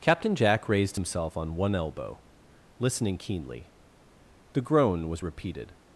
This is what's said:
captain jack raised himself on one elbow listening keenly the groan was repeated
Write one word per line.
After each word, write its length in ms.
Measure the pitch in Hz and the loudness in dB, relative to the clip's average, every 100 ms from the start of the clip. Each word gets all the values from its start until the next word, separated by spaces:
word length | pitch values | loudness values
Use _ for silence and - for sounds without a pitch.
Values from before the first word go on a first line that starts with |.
captain 340 | - 165 226 | 4 2 2
jack 320 | 175 107 107 - | 4 4 4 2
raised 300 | 101 98 | 2 2
himself 420 | - 87 87 80 82 | -2 -4 -4 -4 -4
on 200 | 80 82 | -4 0
one 180 | 98 | 0
elbow 480 | 98 80 67 53 - - - - - _ _ | 0 -2 -6 -10 -12 -20 -20 -20 -20 _ _
listening 380 | 123 - 107 90 | -2 0 -2 -2
keenly 540 | - 92 65 60 - _ _ _ - - _ - - | -4 -6 -6 -14 -16 _ _ _ -20 -20 _ -20 -6
the 80 | 143 | -6
groan 480 | 123 151 127 85 80 | 2 4 4 2 -2
was 160 | 82 | -4
repeated 500 | 85 - 90 73 - - _ | -6 -8 -10 -10 -14 -18 _